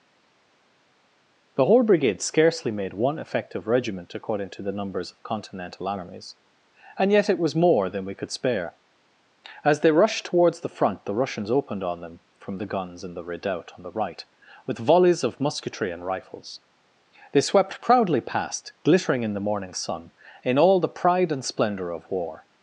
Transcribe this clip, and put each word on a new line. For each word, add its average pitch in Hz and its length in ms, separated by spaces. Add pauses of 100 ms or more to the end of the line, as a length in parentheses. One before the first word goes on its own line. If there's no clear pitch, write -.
(1600)
The 131 100
horde 226 200
brigade 143 340
scarcely 160 520
made 95 220
one 131 240
effective 110 500
regiment 110 460
according 101 360
to - 120
the 98 100
numbers 95 400
of - 100
continental 92 640
armies, 98 480 (640)
and 196 140
yet 208 180
it 185 80
was 156 160
more 151 360
than 95 140
we 95 100
could - 180
spare. 101 420 (920)
As 147 160
they 165 120
rushed 196 340
towards 175 340
the - 80
front 104 380
the 101 80
Russians 113 360
opened 117 340
on 87 160
them 85 200 (180)
from 98 200
the 104 80
guns 92 380
in 90 100
the 85 100
redoubt 87 540
on 90 60
the 87 80
right 98 320 (420)
with 127 120
volleys 170 440
of 117 180
musketry 127 520
and 87 120
rifles. 92 560 (720)
They 143 80
swept 190 400
proudly 196 400
past, - 520 (120)
glittering 151 380
in 107 120
the 101 60
morning 98 340
sun 85 380 (320)
in 127 140
all 180 220
the 160 80
pride 180 420
and 131 140
splendour 101 460
of 82 200
war. 82 360 (160)